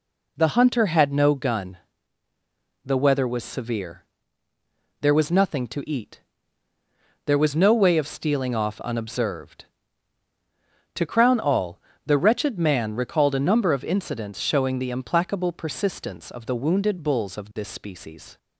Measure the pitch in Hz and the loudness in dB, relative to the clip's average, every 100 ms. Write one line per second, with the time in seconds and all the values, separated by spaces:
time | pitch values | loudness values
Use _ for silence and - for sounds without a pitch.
0 | _ _ _ - 156 233 247 247 202 160 | _ _ _ 0 2 4 4 4 2 4
1 | 143 143 147 143 131 110 92 92 _ _ | 4 4 2 2 -2 -2 -4 -12 _ _
2 | _ _ _ _ _ _ _ _ 127 131 | _ _ _ _ _ _ _ _ -2 2
3 | 139 135 127 120 - - 117 110 90 82 | 4 2 0 -2 -6 -8 -4 -4 -4 -10
4 | _ _ _ _ _ _ _ _ _ _ | _ _ _ _ _ _ _ _ _ _
5 | 147 147 147 180 196 139 120 147 139 139 | 2 2 2 2 2 -2 -4 -6 -4 -6
6 | - - _ _ _ _ _ _ _ _ | -6 -20 _ _ _ _ _ _ _ _
7 | _ _ - 143 151 147 196 226 190 165 | _ _ 0 2 2 4 4 6 4 4
8 | 143 - 156 143 127 117 107 - - 117 | 0 -6 -2 -2 0 0 -2 -4 -4 -4
9 | 113 - 113 85 73 - - _ _ _ | -4 -2 -2 -4 -12 -20 -20 _ _ _
10 | _ _ _ _ _ _ _ _ _ - | _ _ _ _ _ _ _ _ _ -6
11 | 160 226 240 247 143 117 90 90 _ _ | -2 4 4 4 2 0 -2 -10 _ _
12 | - 147 180 247 294 196 160 135 110 107 | 0 2 4 2 -2 0 0 0 0 -4
13 | 127 160 143 135 147 233 196 139 - 190 | -2 2 2 2 2 2 2 -2 -2 -4
14 | - 117 104 98 - 147 131 131 127 123 | -4 -6 -6 -6 -2 0 0 -2 -2 -4
15 | - 170 180 190 180 - 156 - 196 - | 0 -2 0 -4 -4 -4 -8 -4 -4 -4
16 | - 90 - 120 113 123 139 190 208 180 | -10 -10 -12 -10 -4 -2 0 0 0 -2
17 | 147 127 101 - 101 107 104 - 104 90 | -2 0 -2 -8 -10 -8 -8 -10 -12 -12
18 | 82 80 - - _ | -14 -16 -20 -20 _